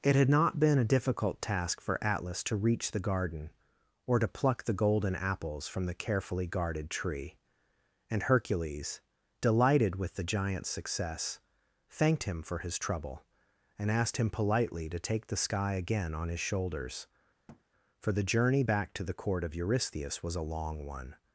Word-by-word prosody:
It 140 0 +6
had 135 0 +7
not 150 +1 +5
been 150 -2 +7
a 120 - +4
difficult 120 -4 +1
task 90 -6 -1
for - - -2
Atlas 90 +1 -1
to 110 - 0
reach 115 +3 +1
the 105 - -1
Garden, 90 -5 -2 0.6
or 125 -1 +4
to 110 - +2
pluck 130 -3 +1
the 115 - 0
golden 105 -1 +2
apples 90 -6 -3
from 95 -1 -3
the 90 - -4
carefully 90 -3 -2
guarded 85 -4 -3
tree; 75 -7 -4 0.7
and 110 -2 0
Hercules, 85 - +1 0.4
delighted 120 -3 +5
with 95 -2 -4
the 95 - -5
giant's 95 0 -1
success, - - -3 0.5
thanked 155 0 +2
him 85 -6 -4
for 85 +1 -5
his 85 0 -3
trouble 75 -9 -5 0.6
and 105 0 -1
asked 115 +1 +2
him 115 -2 +2
politely 105 -4 0
to 85 +2 -5
take 110 +5 -3
the - - -4
sky 100 -2 +1
again 95 -2 -2
on 80 +2 -4
his 85 0 -4
shoulders, 90 -9 -3 0.9
for 110 - 0
the 105 0 +1
journey 125 +7 +4
back 105 -5 +1
to - - -5
the - - -4
court 90 -4 -2
of 85 -2 -5
Eurystheus 85 - -1
was 85 +1 -4
a 85 - -2
long 80 -1 -5
one. 70 -3 -11
95 Hz, 170 wpm, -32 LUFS, 85-110 Hz, 0.9 s, had